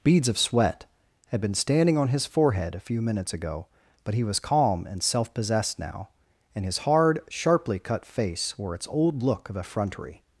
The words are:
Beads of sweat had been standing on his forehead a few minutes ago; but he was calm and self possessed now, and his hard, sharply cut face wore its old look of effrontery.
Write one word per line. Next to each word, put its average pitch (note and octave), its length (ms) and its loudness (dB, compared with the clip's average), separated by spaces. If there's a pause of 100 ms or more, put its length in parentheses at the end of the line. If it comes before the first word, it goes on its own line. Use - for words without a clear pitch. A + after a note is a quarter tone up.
Beads D#3 240 6
of A2 100 0
sweat - 480 2 (420)
had A2+ 140 -4
been G#2 120 -2
standing D#3 440 2
on C#3+ 100 2
his C3 180 0
forehead F#2+ 480 2
a F2 60 -10
few A#2 220 -4
minutes G#2+ 320 -2
ago; E2 340 -6 (360)
but G#2+ 120 -4
he A#2+ 80 0
was G#2 160 -2
calm A#2 480 0
and F#2+ 160 -8
self A#2 300 -2
possessed A2 440 -2
now, - 320 -10 (460)
and G2 100 -4
his F#2 140 -4
hard, D#3+ 400 4 (100)
sharply D#3+ 480 2
cut - 280 -4
face - 520 -4
wore F#2+ 160 -6
its - 140 -8
old D#3 340 0
look B2 280 0
of G2 60 -10
effrontery. F#2+ 680 -6 (160)